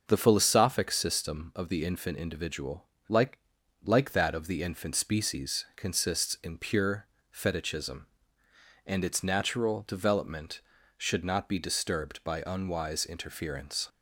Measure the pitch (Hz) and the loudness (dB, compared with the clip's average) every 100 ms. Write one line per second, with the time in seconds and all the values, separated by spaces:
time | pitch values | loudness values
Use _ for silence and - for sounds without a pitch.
0 | - 104 120 104 - 113 120 - 95 - | 2 6 8 8 6 6 6 4 0 -2
1 | 85 - - 76 82 - 87 87 85 90 | 0 -2 -4 -6 -8 -8 -2 0 0 -2
2 | - 71 82 78 85 - 67 85 _ _ | -4 -4 -6 -6 -6 -4 -6 -8 _ _
3 | - 110 135 - _ _ _ _ - 117 | 2 4 4 0 _ _ _ _ 4 4
4 | 135 95 80 80 80 85 87 80 82 - | 4 2 2 0 -4 -2 -2 -4 -4 -4
5 | - 107 - 69 69 - - - 92 - | 0 0 0 -4 -4 -6 -8 -8 -4 0
6 | 90 82 - - 87 82 - 107 98 104 | 0 0 -2 -4 -8 -10 0 2 2 -2
7 | - _ _ - 104 87 - 78 73 67 | -10 _ _ -2 -2 0 -4 -6 -8 -10
8 | - _ _ _ _ _ - _ - 95 | -16 _ _ _ _ _ -20 _ -4 -2
9 | 90 - 95 95 98 123 113 107 107 98 | 0 0 2 2 0 0 0 -2 -6 0
10 | 104 101 - 80 76 - _ _ _ _ | 2 2 0 -10 -10 -14 _ _ _ _
11 | - 95 90 95 - 98 - - - 85 | -2 0 0 -2 0 -2 0 -2 0 -2
12 | 71 - - 82 - 92 95 82 80 80 | -4 -8 -4 -4 -4 -4 -2 -2 -2 -4
13 | - 82 80 - 80 69 69 - - _ | -6 -8 -10 -6 -6 -6 -6 -8 -8 _